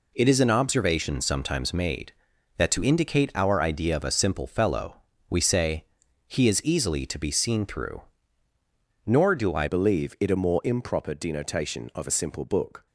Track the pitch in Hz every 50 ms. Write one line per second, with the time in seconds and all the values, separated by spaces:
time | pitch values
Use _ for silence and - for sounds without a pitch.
0 | _ _ _ - 120 131 139 131 135 120 110 117 135 127 - 131 98 90 82 78
1 | - - 73 64 - - 73 69 67 - 69 65 64 - - 87 87 85 69 -
2 | - - _ _ _ _ _ _ _ _ _ - 87 - - - 90 127 151 175
3 | 165 - - 143 143 139 - - 98 98 101 87 76 82 78 71 82 82 80 73
4 | 67 67 - - - 98 92 - 67 - - - 113 95 67 55 - - - -
5 | _ _ _ _ _ _ - 87 - - - 92 82 80 78 78 _ _ _ _
6 | _ _ _ _ _ _ - - 127 113 98 - - 147 170 170 117 90 78 69
7 | 65 - - 73 78 73 - - - 117 117 107 104 - - 73 58 50 50 -
8 | - _ _ _ _ _ _ _ _ _ _ _ _ _ _ _ _ _ _ _
9 | _ 101 113 139 180 202 190 135 110 92 76 78 76 73 85 87 95 107 101 78
10 | 71 69 - _ 101 92 95 92 92 87 87 87 - 127 120 123 120 - - 78
11 | - 80 76 73 - 85 76 73 73 - - 85 76 - - - 58 58 _ -
12 | 73 65 - - 87 76 - 78 69 - 104 90 - - _ - _ _